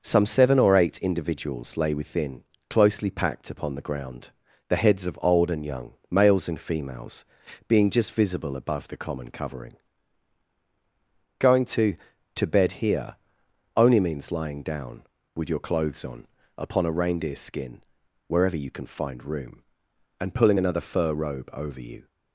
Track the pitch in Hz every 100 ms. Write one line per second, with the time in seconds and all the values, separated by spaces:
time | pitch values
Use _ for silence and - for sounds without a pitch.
0 | - 110 104 - 127 135 107 98 87 -
1 | 92 82 78 76 76 64 60 - 78 73
2 | 73 87 73 65 _ _ _ 113 104 -
3 | 101 - 85 - - - 76 71 73 73
4 | 67 62 - _ _ _ _ 85 110 95
5 | 90 80 87 87 85 80 73 65 58 _
6 | _ 90 104 98 - 80 - 80 69 60
7 | 55 - - _ - - _ 110 101 117
8 | 107 - 101 87 71 67 - 73 - -
9 | - 65 60 - 69 65 58 - _ _
10 | _ _ _ _ _ _ _ _ _ _
11 | _ _ _ _ 127 131 123 - 110 90
12 | _ _ _ - 87 98 92 - 110 82
13 | 60 - _ _ _ _ _ - 120 117
14 | 90 73 - 82 78 71 71 76 62 57
15 | _ _ _ - 78 78 - 82 78 69
16 | 65 60 52 _ _ - - 98 85 82
17 | 87 87 78 71 - 76 64 58 _ _
18 | _ _ _ 85 92 82 69 - 65 -
19 | 71 62 69 76 64 - _ _ _ _
20 | _ _ 95 - 113 98 92 82 - 95
21 | 80 76 76 67 64 - 76 64 58 55
22 | _ _ _